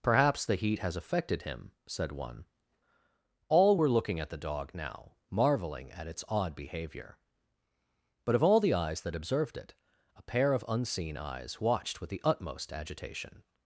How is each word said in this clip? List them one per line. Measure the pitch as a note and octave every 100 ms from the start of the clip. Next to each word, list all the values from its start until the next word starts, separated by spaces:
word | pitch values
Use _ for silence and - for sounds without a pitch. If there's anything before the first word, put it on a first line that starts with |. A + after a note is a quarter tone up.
"Perhaps | - A#2 C#3+ -
the | -
heat | G2 A2 G#2+
has | F2+
affected | E2+ - F3 - E2+
him," | - A#1+ G1+ _
said | - - E2
one. | C#2 B1+ A1 - _ _ _ _ _ _ _ _ _ _
All | D#3+ G3+
were | F#3+ D3+
looking | A#2 A2 E2+
at | D#2
the | D2+
dog | D#2+ D2 C#2
now, | F2+ D2 - - _ _
marveling | G2 C3 C3+ E2 C#2 B1+
at | E2+ D#2+
its | D#2+ -
odd | G#2+ F2+
behavior. | C#2+ C#2 E2+ D#2+ C2 A1+ - _ _ _ _ _ _ _ _ _ _
But | -
of | A#2
all | D#3+ G#3+
the | G3
eyes | F#2+ D#2+ -
that | F2+
observed | D#2+ D#2+ C#3 D#3 -
it | - _ _ _ _
a | -
pair | - A#2+ C#3
of | C3 -
unseen | A2+ B2 - D#2+ D2
eyes | D2 B1+ B1 -
watched | A2 A#2+ - -
with | F2+
the | G2
utmost | D3+ - E2+ C2 -
agitation. | D2+ D2+ - - - - - _ _